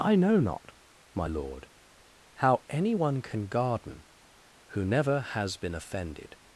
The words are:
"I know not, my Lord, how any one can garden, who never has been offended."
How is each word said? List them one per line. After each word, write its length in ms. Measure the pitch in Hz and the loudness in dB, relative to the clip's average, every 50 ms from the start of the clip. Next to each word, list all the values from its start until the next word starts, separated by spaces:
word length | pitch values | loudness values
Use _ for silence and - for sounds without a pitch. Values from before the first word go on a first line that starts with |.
| - | 4
"I 120 | 202 214 | 6 6
know 240 | 190 180 196 226 202 | 6 6 6 6 4
not, 320 | 131 92 73 - - - - - - _ - - - - - | 4 2 0 -4 -10 -18 -20 -20 -20 _ -20 -20 -20 -8 -6
my 160 | 92 82 | -4 -4
Lord, 400 | 80 80 76 69 67 65 65 - - - - - - - - - - _ - - - - | -2 -2 -4 -4 -6 -10 -12 -16 -20 -20 -20 -20 -20 -20 -20 -20 -20 _ -20 -20 -20 -4
how 260 | - 139 131 127 - - - | 2 4 4 4 2 0 -6
any 240 | - 151 185 226 | -2 0 0 0
one 300 | 233 196 160 147 139 131 | 2 2 2 0 0 -2
can 240 | - - - 110 104 | -4 -4 -6 -6 -4
garden, 560 | 98 - 120 123 127 120 110 - - - - - - - - - - - - - - - - - | -2 -2 0 0 0 -2 -4 -6 -10 -16 -16 -20 -20 -20 -20 -20 -20 -20 -20 -20 -20 -20 -20 -20
who 180 | - - 101 95 | -8 -4 -2 0
never 360 | 95 113 143 147 139 139 143 | 2 2 2 2 2 0 0
has 360 | 120 - - 110 101 98 - | -2 -4 -4 -4 -2 -4 -4
been 160 | - - 90 85 | -6 -6 -6 -6
offended." 640 | 80 - - - 98 90 80 73 - - - - - - - - | -6 -8 -6 -6 -6 -6 -6 -8 -12 -14 -18 -20 -20 -20 -20 -20